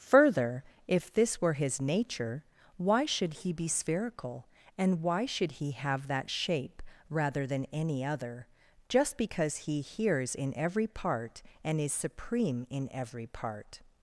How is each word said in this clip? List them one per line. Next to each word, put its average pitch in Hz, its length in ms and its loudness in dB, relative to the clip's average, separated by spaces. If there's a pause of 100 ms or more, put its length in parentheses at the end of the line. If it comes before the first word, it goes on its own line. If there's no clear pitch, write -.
Further, 143 600 6 (240)
if - 260 2
this 233 260 2
were 170 140 2
his 139 260 -2
nature, 135 640 -2 (320)
why 214 300 2
should 180 280 0
he 180 200 -4
be 165 140 -4
spherical, 160 800 -4 (300)
and 185 240 2
why 175 240 0
should 170 280 -2
he 143 180 -4
have 139 360 -2
that 135 220 -2
shape - 520 -2 (280)
rather 143 380 -2
than 135 240 -2
any 151 320 -2
other, 123 440 -6 (420)
just 269 260 2
because 170 420 -2
he 151 220 -2
hears 143 560 -2
in 135 220 -4
every 180 300 0
part 117 540 -4 (220)
and 156 160 0
is 147 140 0
supreme 151 800 -2
in 135 200 -4
every 120 360 -8
part 107 540 -10 (220)